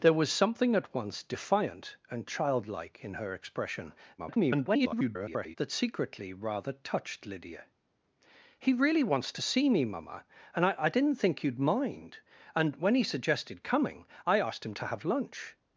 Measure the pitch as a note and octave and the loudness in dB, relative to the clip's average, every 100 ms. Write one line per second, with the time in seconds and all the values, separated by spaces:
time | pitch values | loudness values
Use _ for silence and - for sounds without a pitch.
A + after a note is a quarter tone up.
0 | E3 D#3+ D3+ - G#3 A3+ B3 G#3 - C3 | 6 6 2 4 2 4 2 2 0 -4
1 | G#2 - - A#2+ - G3+ D3+ F2 - - | -4 -8 -8 -10 0 2 2 -4 -16 -18
2 | _ A#2+ A2 - D3 B2+ G2+ F#2 E2+ - | _ -8 -6 -2 0 0 -2 -8 -8 -12
3 | G#2 F#2 G#2 F#2 - - G#2 - E2 - | -10 -6 -6 -6 -8 -6 -4 -6 -10 -16
4 | - - D#3+ A#3 D3+ C#3+ C3 A#3 B3+ A3+ | -20 -12 -2 2 4 2 2 2 2 0
5 | B2+ G2+ - - D#2+ - C#3+ - A#2 - | -2 -2 -6 -6 -8 -6 -6 -2 -2 -2
6 | B2+ - F#2+ F#2+ A2 G#2 A#2 C3+ - G3 | -6 -6 -10 -6 -4 -4 -6 -10 -4 -4
7 | - - G#2 F#2+ F2 D#2 - _ _ _ | -4 -12 -12 -12 -12 -16 -18 _ _ _
8 | _ _ _ - - _ - B3 C#4+ D#4+ | _ _ _ -20 -20 _ 0 4 4 4
9 | A3+ C3+ - - - B3+ C#4+ G3+ A#2 F2+ | 4 2 0 -6 0 2 4 4 2 -2
10 | D2+ E2 - - - - F#3 - D#3+ A#3+ | -8 -14 -16 -20 -8 0 0 2 0 2
11 | C#4+ C#4 G3 D3 C#3+ A#2+ C#3 A3 B3+ D#2+ | 2 2 0 2 -2 2 2 2 -2 -6
12 | D#2+ - _ - - E3 D#3+ C3 F3+ B3+ | -14 -20 _ -20 -6 0 0 2 2 4
13 | - C#3+ D#3+ C#3 - F2+ - C#4+ B3+ F2 | 2 -2 0 -2 -2 -12 -2 0 0 -4
14 | - - - G#3 A#2+ - A2+ G2+ A#2+ A2 | -20 -6 0 2 0 -4 -8 -6 -6 -4
15 | D3 C4+ - - - - _ | -2 -2 -4 -10 -14 -18 _